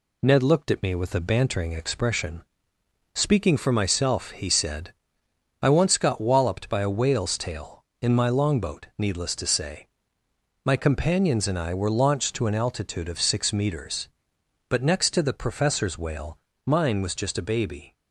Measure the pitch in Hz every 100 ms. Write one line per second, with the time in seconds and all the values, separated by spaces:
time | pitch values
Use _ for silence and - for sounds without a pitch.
0 | _ _ 123 139 127 165 - 104 95 90
1 | 90 92 85 113 131 95 82 80 - -
2 | 120 110 85 82 _ _ _ _ _ _
3 | _ - - 202 202 147 139 117 98 -
4 | 135 117 - - 95 - 80 78 87 _
5 | _ _ _ _ _ _ 135 156 190 -
6 | 151 123 110 131 123 92 - 104 101 98
7 | 131 127 90 - - 78 76 - _ _
8 | 120 120 120 127 147 139 82 78 - -
9 | 104 85 85 - 87 - 73 73 - _
10 | _ _ _ _ _ _ - 135 151 127
11 | 156 185 190 113 98 92 82 92 104 110
12 | 135 143 - - 113 104 120 - 101 -
13 | 85 82 - 110 - 101 104 92 - -
14 | - _ _ _ _ _ _ 123 135 185
15 | - - 139 - 123 - 147 - 98 -
16 | 80 73 76 - _ _ - 156 151 101
17 | 90 - 98 - 87 117 101 87 - _
18 | _